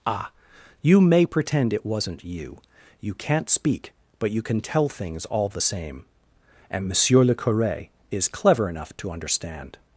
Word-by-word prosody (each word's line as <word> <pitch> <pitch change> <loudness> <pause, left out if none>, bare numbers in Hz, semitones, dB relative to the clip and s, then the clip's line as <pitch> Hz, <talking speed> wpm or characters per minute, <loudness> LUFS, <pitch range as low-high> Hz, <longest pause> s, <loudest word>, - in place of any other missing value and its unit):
Ah, - - -4 0.5
you 180 +7 +7
may 175 -2 +7
pretend 150 -8 -1
it 105 - -3
wasn't 105 -5 -5
you. 85 -2 -11 0.4
You 105 -2 -7
can't 150 - -2
speak, - - +1 0.3
but 110 -2 -2
you 110 +1 -2
can 110 -1 -3
tell 155 +2 0
things 85 - -9
all 105 -3 -2
the - - -7
same, 75 -9 -3 0.7
and 95 0 -5
Monsieur 125 +8 +6
le 125 -1 +4
curé 115 -2 -2 0.2
is - - +1
clever - - +3
enough 80 -2 -11
to 100 - -8
understand. 80 -3 -5
105 Hz, 165 wpm, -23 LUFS, 85-130 Hz, 0.7 s, you